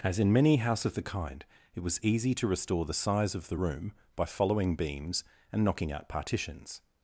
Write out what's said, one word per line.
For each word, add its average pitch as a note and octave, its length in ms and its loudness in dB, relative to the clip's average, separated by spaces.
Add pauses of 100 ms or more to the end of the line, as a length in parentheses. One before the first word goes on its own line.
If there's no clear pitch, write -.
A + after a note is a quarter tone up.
As F#2+ 140 2
in G#2 160 6
many D3 240 8
house A2+ 260 0
of G#2 120 -2
the - 80 -4
kind, D2 420 -6 (300)
it F2+ 60 -6
was F2 200 -2
easy A2+ 340 2
to A#2+ 120 0
restore F2+ 380 0
the D2 80 -4
size G#2 420 0
of F2 140 -8
the E2+ 80 -2
room E2+ 380 -2 (220)
by E2+ 100 0
following G2 500 2
beams D2+ 480 -4 (300)
and G#2+ 100 0
knocking F2+ 280 -2
out D2+ 180 -8
partitions. - 720 -6 (220)